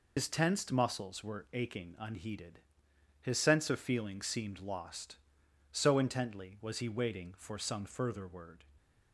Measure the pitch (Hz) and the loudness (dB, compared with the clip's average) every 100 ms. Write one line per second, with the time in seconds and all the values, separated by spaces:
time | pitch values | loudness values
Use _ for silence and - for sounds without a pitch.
0 | _ - - - 165 196 - 127 120 - | _ -2 0 2 4 4 2 4 4 2
1 | 95 87 104 104 - 123 120 104 87 87 | -8 -8 -6 -8 -4 -4 -2 -4 -10 -10
2 | 110 107 104 104 87 - _ _ _ _ | -8 -6 -6 -6 -10 -18 _ _ _ _
3 | _ _ - 123 - 156 - 131 - 123 | _ _ 0 4 8 6 6 0 2 0
4 | 107 98 - 120 104 95 98 92 82 - | 0 -4 -2 -2 -2 -6 -4 -4 -6 -12
5 | - - _ _ _ _ _ - 147 135 | -12 -16 _ _ _ _ _ 2 6 6
6 | 131 131 123 101 92 104 110 110 117 107 | 4 0 -2 -6 -12 -8 -6 -2 -2 0
7 | 120 98 87 92 - 104 - 110 101 - | 0 -2 -10 -12 -10 -6 -4 -4 -4 -2
8 | 127 104 95 90 85 82 - - _ _ | -2 -2 -10 -12 -16 -18 -20 -20 _ _
9 | _ | _